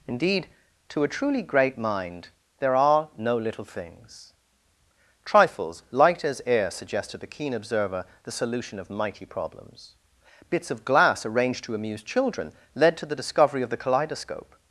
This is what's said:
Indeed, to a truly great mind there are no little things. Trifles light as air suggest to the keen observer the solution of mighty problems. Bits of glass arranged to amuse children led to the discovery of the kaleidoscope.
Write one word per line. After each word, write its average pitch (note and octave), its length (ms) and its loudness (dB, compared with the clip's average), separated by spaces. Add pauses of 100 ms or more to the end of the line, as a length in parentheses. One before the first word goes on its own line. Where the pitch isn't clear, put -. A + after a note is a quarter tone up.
Indeed, D#3+ 400 -2 (420)
to D3+ 140 0
a D3 40 2
truly C4+ 340 -2
great C3+ 360 2
mind F#2 520 -4 (300)
there C3 160 2
are D3+ 420 4
no A#2 200 0
little A2 280 -4
things. F2 680 -14 (920)
Trifles G2 680 2
light E3 340 4
as C#3 200 -4
air G#2+ 260 2
suggest - 400 -6
to - 60 -12
the - 100 -12
keen D3 260 -6
observer G#2 520 -2 (180)
the - 80 -14
solution A#2 480 -6
of F2+ 100 -12
mighty G2+ 360 -6
problems. - 680 -12 (540)
Bits E3+ 220 -2
of A#2 120 -6
glass C#3+ 420 4
arranged B2 380 0
to A2+ 120 -6
amuse G#2+ 260 -6
children A3 500 -4 (240)
led D#3+ 220 4
to - 80 -10
the D3 100 -6
discovery C3+ 460 2
of A#2+ 80 -2
the A#2 80 -4
kaleidoscope. - 800 -4 (140)